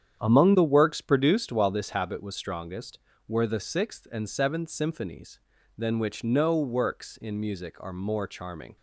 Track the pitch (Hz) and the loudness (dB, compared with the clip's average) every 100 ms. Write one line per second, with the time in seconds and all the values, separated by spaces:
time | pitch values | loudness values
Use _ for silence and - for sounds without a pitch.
0 | _ _ 107 123 185 196 156 143 156 - | _ _ 4 8 8 6 6 6 4 2
1 | - 139 139 220 - 113 101 101 - 101 | 0 4 4 2 0 2 2 0 -4 -4
2 | 90 90 98 - - 87 85 95 - - | -4 -6 -8 -10 -8 -8 -8 -10 -12 -20
3 | _ _ - 113 113 107 - 165 226 - | _ _ -4 0 0 -2 -4 -4 -4 -8
4 | - 113 107 - 139 165 165 - 151 160 | -10 -8 -6 -2 -2 -2 -8 -4 -4 -4
5 | 92 71 - - _ _ _ - 113 113 | -10 -10 -18 -20 _ _ _ -6 -2 0
6 | 110 - 117 131 160 165 139 123 110 - | -2 -2 0 2 2 0 0 0 0 -2
7 | - - 113 104 107 95 85 - 95 90 | -16 -12 -8 -4 -4 -6 -8 -10 -10 -6
8 | 101 107 98 - 90 85 60 - | -4 -2 -4 -8 -10 -10 -14 -16